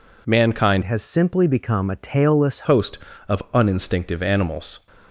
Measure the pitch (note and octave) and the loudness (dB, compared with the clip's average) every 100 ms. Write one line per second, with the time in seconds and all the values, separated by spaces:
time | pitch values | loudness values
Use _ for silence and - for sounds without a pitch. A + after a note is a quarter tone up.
0 | - - - A#2 A2+ A2+ G#2+ G2 F2+ A2+ | -20 -12 0 2 2 2 2 2 0 -4
1 | - E3 F3 F#3 F3 C3 - G#2 F#2+ F#2+ | -2 0 0 2 0 0 0 -2 -2 -6
2 | - C#3 D3 D3+ C#3+ - - C3 - - | -4 0 2 4 2 -2 2 2 0 -8
3 | - - - G2+ - B2 G#2+ F#2 - F2+ | -20 -20 -6 -4 0 2 2 0 -2 -4
4 | E2 E2+ F#2 G2 F2 D#2 - - _ - | -4 -4 0 0 0 -4 -8 -8 _ -20
5 | - | -20